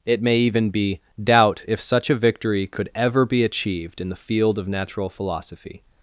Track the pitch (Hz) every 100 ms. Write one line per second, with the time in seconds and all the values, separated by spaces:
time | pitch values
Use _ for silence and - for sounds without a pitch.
0 | - 117 120 117 120 113 110 104 101 95
1 | _ - 107 117 107 92 - 110 - 123
2 | - 131 117 - 113 101 95 - 95 -
3 | 123 131 123 123 113 - 104 90 82 -
4 | 92 92 - 110 110 104 95 98 95 -
5 | 95 - 98 80 - 85 - - _ _